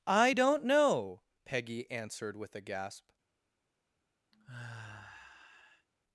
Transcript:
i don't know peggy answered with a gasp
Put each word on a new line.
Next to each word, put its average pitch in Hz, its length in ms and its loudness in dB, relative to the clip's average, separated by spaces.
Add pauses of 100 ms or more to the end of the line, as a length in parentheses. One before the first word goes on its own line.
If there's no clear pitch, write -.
i 220 260 6
don't 262 320 4
know 220 600 2 (200)
peggy 120 480 -6
answered 107 460 -8
with 104 180 -12
a 104 60 -10
gasp 98 500 -10 (3000)